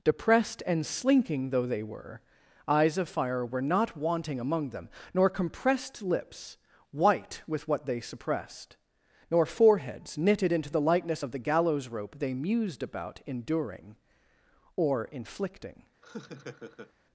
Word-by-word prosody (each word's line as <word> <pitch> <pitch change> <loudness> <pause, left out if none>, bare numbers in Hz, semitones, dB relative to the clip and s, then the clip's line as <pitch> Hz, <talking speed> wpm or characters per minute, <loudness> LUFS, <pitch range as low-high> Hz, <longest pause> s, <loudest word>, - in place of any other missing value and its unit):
Depressed 225 +8 +3
and 165 -4 0
slinking 170 - +2
though 125 -2 +2
they 120 -4 -3
were, 110 0 -12 0.5
eyes 150 +2 +4
of 180 -4 -1
fire 125 -1 -2
were 130 +2 -4
not 180 - +1
wanting 160 -2 -2
among 145 +2 -2
them; - - -11 0.2
nor 185 +1 +5
compressed 240 - -1
lips, 180 -4 -4 0.3
white - - +2
with 155 0 -5
what 150 -3 -1
they 125 -3 -3
suppressed; - - -7 0.5
nor 170 -1 +5
foreheads 215 -3 +3
knitted 190 +2 +3
into 155 -4 -1
the 160 - +2
likeness 165 0 +1
of 140 -4 -6
the 135 - -5
gallows 150 -1 +1
rope 105 0 -8
they 135 -2 -2
mused 180 - -2
about - - -8
enduring, 125 -4 -5 0.8
or 140 -9 +1
inflicting. 175 - -9
155 Hz, 135 wpm, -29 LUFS, 130-180 Hz, 0.8 s, nor